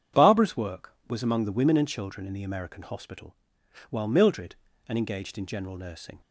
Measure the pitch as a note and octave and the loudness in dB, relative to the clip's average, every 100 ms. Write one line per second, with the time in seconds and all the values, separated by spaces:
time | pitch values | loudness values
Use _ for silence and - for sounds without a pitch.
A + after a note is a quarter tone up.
0 | _ C3 E3 A3 G#3+ - G#2 F#2 - _ | _ 6 8 8 2 0 -6 -8 -16 _
1 | _ A#2 A#2+ A2+ G#2 G2 C#3 D#3 D3 - | _ -4 0 0 0 2 4 4 2 -4
2 | G2 F#2+ G2 G2 G2 F#2+ F2+ - - G2+ | -8 -8 -10 -8 -6 -6 -8 -12 -12 -12
3 | - - E2 _ _ _ _ - - A2+ | -12 -16 -16 _ _ _ _ -20 -8 -6
4 | G#2+ C#3 G#3+ - F2 - _ _ - A#2 | 0 4 4 2 -12 -16 _ _ -6 -4
5 | A2+ G2 G2 - F#2+ G#2+ F#2+ F#2 F#2 E2 | -2 -6 -8 -10 -8 -8 -8 -10 -10 -12
6 | - - _ | -16 -20 _